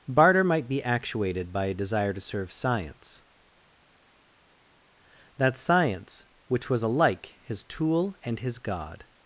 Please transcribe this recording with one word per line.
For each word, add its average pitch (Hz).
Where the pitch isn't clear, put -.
Barter 170
might 160
be 135
actuated 95
by 98
a 98
desire 101
to 95
serve 95
science, -
that 131
science 143
which 123
was 117
alike 117
his 107
tool 165
and 117
his 123
god. 85